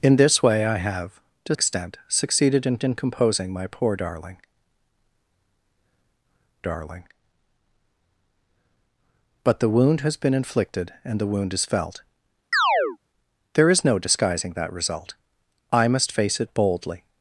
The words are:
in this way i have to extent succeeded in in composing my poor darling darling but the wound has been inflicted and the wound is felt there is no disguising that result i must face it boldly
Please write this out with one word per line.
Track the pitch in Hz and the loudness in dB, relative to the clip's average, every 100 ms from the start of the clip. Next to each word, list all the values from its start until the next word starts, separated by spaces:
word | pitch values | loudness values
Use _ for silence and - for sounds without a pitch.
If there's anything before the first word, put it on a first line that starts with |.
in | 135 | 6
this | 135 143 - | 6 6 6
way | 123 110 | 4 2
i | 110 107 | 0 -2
have | 98 92 90 _ _ _ | -4 -6 -10 _ _ _
to | - | -6
extent | 151 - 98 87 - _ | -2 -2 -4 -8 -16 _
succeeded | - 143 - 139 135 | -4 -2 2 4 2
in | 127 123 | 0 0
in | 131 120 | -2 -2
composing | 131 - 117 104 92 | -4 2 2 2 -4
my | 92 92 | -8 -8
poor | - 120 98 | -4 -2 -2
darling | 87 82 87 92 _ _ _ _ _ _ _ _ _ _ _ _ _ _ _ _ _ _ _ _ _ _ | -6 -8 -14 -18 _ _ _ _ _ _ _ _ _ _ _ _ _ _ _ _ _ _ _ _ _ _
darling | - 80 76 92 85 _ _ _ _ _ _ _ _ _ _ _ _ _ _ _ _ _ _ _ _ _ _ _ | -8 -6 -10 -16 -18 _ _ _ _ _ _ _ _ _ _ _ _ _ _ _ _ _ _ _ _ _ _ _
but | 117 113 | 0 2
the | 113 | 2
wound | 113 131 156 | 4 4 2
has | 147 151 | -2 -2
been | 143 | -2
inflicted | 135 123 123 98 98 85 - | -2 -2 -2 -2 -4 -8 -10
and | - 107 | -6 -4
the | 101 | -2
wound | 101 98 | -2 -2
is | 92 | -4
felt | - 101 85 - _ _ _ _ _ - 1047 762 494 339 _ _ _ _ _ | -2 -2 -4 -10 _ _ _ _ _ -2 2 0 -2 -6 _ _ _ _ _
there | - 160 | 2 4
is | 185 | 4
no | 147 101 | 2 0
disguising | - - 98 87 90 | -2 0 0 -2 -6
that | 87 82 | -8 -8
result | 87 82 82 - - _ _ _ _ _ | -6 -6 -8 -12 -20 _ _ _ _ _
i | 120 117 | 2 4
must | 131 - | 2 -2
face | - 104 - | -2 -2 -2
it | 117 | -4
boldly | - 101 87 90 85 _ _ | 0 0 0 -6 -12 _ _